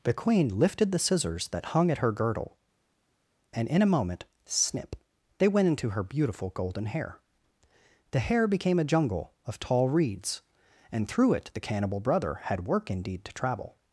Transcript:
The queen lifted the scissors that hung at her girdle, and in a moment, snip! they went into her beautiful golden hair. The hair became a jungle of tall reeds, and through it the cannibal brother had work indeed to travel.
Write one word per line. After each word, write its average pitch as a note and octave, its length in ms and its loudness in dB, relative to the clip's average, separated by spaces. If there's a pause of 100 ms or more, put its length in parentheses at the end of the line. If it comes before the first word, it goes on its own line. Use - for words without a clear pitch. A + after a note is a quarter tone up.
The B2 120 0
queen D#3+ 420 2
lifted G3 340 2
the F3+ 80 0
scissors F2 500 0
that - 280 -4
hung E3+ 140 4
at C3+ 80 -2
her A#2+ 120 2
girdle, A2 460 -2 (920)
and - 160 -2
in E3+ 140 2
a G#3+ 60 4
moment, G#2+ 380 0 (200)
snip! - 500 -4 (440)
they F#3+ 80 6
went G3+ 200 4
into C3 220 0
her G2+ 140 -2
beautiful A#2+ 480 -2
golden F#2 340 -4
hair. A#2 360 -6 (920)
The C3+ 80 0
hair A3+ 280 2
became F#3 300 2
a D#3 120 2
jungle C3 440 0 (140)
of A2 120 -10
tall B2+ 300 2
reeds, C#3 540 -2 (480)
and A2 180 -2
through A#3+ 240 4
it - 220 -4
the - 100 -8
cannibal G2+ 360 -2
brother A2+ 340 0
had F#2+ 320 -6
work G3+ 240 -2
indeed F#2 340 -6
to - 80 -16
travel. - 440 -6 (160)